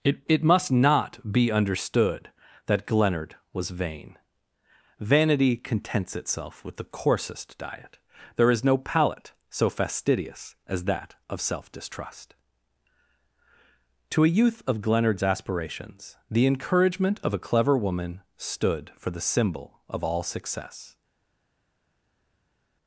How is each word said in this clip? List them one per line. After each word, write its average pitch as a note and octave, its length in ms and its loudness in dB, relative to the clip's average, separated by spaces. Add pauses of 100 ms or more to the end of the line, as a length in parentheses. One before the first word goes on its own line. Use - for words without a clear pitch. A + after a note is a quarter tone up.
It C#3+ 240 0
it D3+ 160 2
must E3+ 280 4
not B2+ 600 2
be A#2+ 200 2
understood G2+ 800 0 (340)
that G2+ 220 0
Glennard G2 480 2 (180)
was F2 160 -6
vain. F2 480 -8 (840)
Vanity C3+ 580 4
contents - 580 -4
itself - 500 -8
with F2+ 120 -10
the - 60 -10
coarsest - 760 -4
diet; - 400 -14 (380)
there A#2+ 140 6
is A#2 140 0
no C3+ 140 4
palate - 560 -2 (160)
so - 180 0
fastidious - 880 -4 (100)
as F2+ 200 -4
that - 300 -4 (120)
of F#2+ 140 -8
self - 280 -6
distrust. - 640 -14 (1800)
To D#3 120 4
a D#3+ 40 4
youth A3+ 380 2
of A2+ 140 -2
Glennard's A2 420 2
aspirations - 920 -4 (140)
the A#2 160 2
encouragement F3+ 760 0
of G2+ 120 -2
a F#2 120 -6
clever A#2+ 320 2
woman F2+ 440 -4 (160)
stood E2 600 -4
for - 140 -6
the E2+ 100 -8
symbol F2 680 -2
of E2+ 160 -6
all F2 180 -2
success. - 720 -10 (1900)